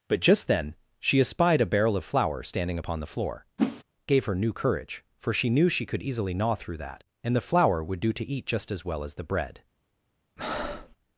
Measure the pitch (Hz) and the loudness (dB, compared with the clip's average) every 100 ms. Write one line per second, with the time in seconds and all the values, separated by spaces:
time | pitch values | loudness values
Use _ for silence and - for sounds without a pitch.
0 | _ 101 151 214 - 95 73 - _ _ | _ 2 6 4 4 0 0 -10 _ _
1 | - 135 127 - 170 156 101 101 113 98 | 2 4 4 4 4 4 4 4 4 2
2 | - 135 95 69 - - 90 85 - 80 | 0 0 0 -2 -4 -2 -2 -2 -4 -6
3 | 76 - 90 55 _ - - - - _ | -6 -4 -4 -6 _ -2 -2 -2 -20 _
4 | - 139 117 92 110 - 135 82 67 - | 2 2 2 0 0 0 0 0 -4 -14
5 | _ _ - 110 123 123 175 - - - | _ _ -4 0 2 4 4 2 -4 -4
6 | 139 113 98 90 113 113 - 80 69 67 | -4 -2 -2 0 0 -2 -6 -8 -8 -12
7 | - _ 120 123 - 175 147 82 80 92 | -20 _ -2 -2 2 2 4 2 -2 -2
8 | 110 107 113 135 - 113 - 95 90 78 | -2 -2 -4 -6 -4 -4 -2 -4 -4 -6
9 | 73 - 80 92 67 - _ _ _ _ | -6 -8 -4 -2 -2 -10 _ _ _ _
10 | _ _ _ - - - - - - - | _ _ _ -12 -8 -6 -6 -8 -14 -20
11 | _ | _